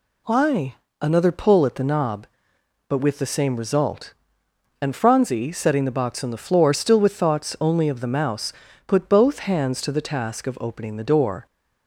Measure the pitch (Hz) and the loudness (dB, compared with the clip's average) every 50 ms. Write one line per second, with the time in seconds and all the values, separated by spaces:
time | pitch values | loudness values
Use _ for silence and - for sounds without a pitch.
0 | _ _ _ _ _ - 220 254 285 311 277 196 135 131 - _ _ _ _ _ | _ _ _ _ _ -2 0 2 2 2 0 -2 -4 -6 -8 _ _ _ _ _
1 | - 147 160 170 170 180 170 - - 214 202 180 147 123 - - 127 139 151 151 | -2 2 2 2 2 2 -2 0 4 4 6 6 4 2 0 -2 -2 -2 0 0
2 | 139 117 104 104 110 _ _ _ _ _ _ _ _ _ _ _ _ _ 139 135 | -2 -2 -4 -8 -12 _ _ _ _ _ _ _ _ _ _ _ _ _ -4 0
3 | 139 147 139 - 143 - - - 143 139 127 117 113 110 - 147 147 107 87 - | 0 0 0 0 -6 -4 -2 -2 -2 -2 -2 -4 -4 -2 0 0 0 0 -4 -8
4 | - - _ _ _ _ _ _ _ _ _ _ _ _ _ _ 143 139 131 - | -16 -20 _ _ _ _ _ _ _ _ _ _ _ _ _ _ -6 -6 -4 2
5 | - 233 254 262 247 - 127 110 117 147 180 - - 170 139 139 135 135 117 135 | 4 4 6 4 2 0 -2 -4 -4 -6 -8 -2 0 0 0 2 -2 -2 -2 -2
6 | 127 120 - - - 123 117 113 - - 180 175 160 143 143 - - - 226 214 | -4 -4 -6 -8 -8 -8 -8 -10 -4 0 4 4 4 4 2 0 2 2 4 4
7 | 202 196 196 - 180 160 151 151 - - - - 156 160 165 170 160 151 135 120 | 4 0 0 0 0 0 0 -2 -4 -10 -6 -4 -2 0 0 0 0 -2 -2 -4
8 | 123 120 123 143 156 127 107 107 - - - - - - - _ _ - 196 185 | -4 -4 -2 -2 -2 -2 -4 -6 -8 -10 -12 -14 -20 -20 -20 _ _ -2 -2 -2
9 | 175 _ 202 202 233 285 285 - - 196 190 160 135 131 127 - - - 139 151 | 2 _ 4 4 4 4 0 -4 -4 -4 -2 0 0 -2 -4 -4 -6 -4 -6 -6
10 | 147 - 151 135 117 113 113 - - 131 120 - 113 117 - - 113 110 107 107 | -6 -4 -6 -6 -6 -6 -8 -8 -10 -10 -8 -6 -8 -10 -8 -8 -10 -10 -8 -8
11 | 110 143 151 156 135 107 92 90 - _ _ _ _ _ _ _ _ | -2 0 2 2 2 0 -2 -8 -12 _ _ _ _ _ _ _ _